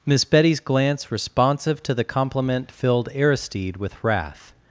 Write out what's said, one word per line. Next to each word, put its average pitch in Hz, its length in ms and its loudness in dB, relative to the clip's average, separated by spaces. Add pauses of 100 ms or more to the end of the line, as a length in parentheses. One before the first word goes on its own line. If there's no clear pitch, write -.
Miss 139 200 2
Betty's 160 360 4
glance 135 520 -2
responsive 135 720 0
to 139 100 -2
the 117 100 -2
compliment 131 680 -2
filled 123 420 0
Aristide 127 640 0
with 98 260 -8
wrath. 87 480 -2 (200)